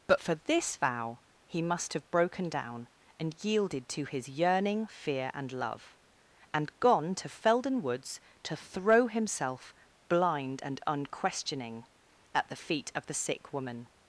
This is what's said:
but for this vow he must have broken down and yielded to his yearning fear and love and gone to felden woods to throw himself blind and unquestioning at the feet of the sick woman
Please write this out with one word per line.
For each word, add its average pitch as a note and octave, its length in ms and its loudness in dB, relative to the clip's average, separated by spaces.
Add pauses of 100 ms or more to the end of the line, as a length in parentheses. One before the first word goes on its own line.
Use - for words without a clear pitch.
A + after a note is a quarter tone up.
but F3+ 140 6
for E3 160 0
this D#4+ 400 0
vow A#2+ 440 -2 (260)
he E3+ 160 -2
must E3+ 320 -2
have - 180 -6
broken F3 360 2
down A#2+ 400 -6 (300)
and D#3+ 260 -6
yielded G3+ 460 0
to D3 160 -4
his C3+ 240 -6
yearning F#3+ 560 2
fear C3 480 -4
and C3+ 180 -6
love A#2 460 -6 (560)
and D3+ 260 -2
gone F#3 360 4
to - 120 -10
felden B3 540 2
woods C3 380 -4 (240)
to D#3 120 -4
throw A3 520 4
himself G#3 680 -2 (340)
blind D3 560 2
and C#3 240 -6
unquestioning C#3 960 -4 (500)
at - 140 2
the B2+ 80 -8
feet - 400 -4
of - 120 -6
the D3+ 60 -8
sick - 380 -6
woman A#2+ 380 -8 (180)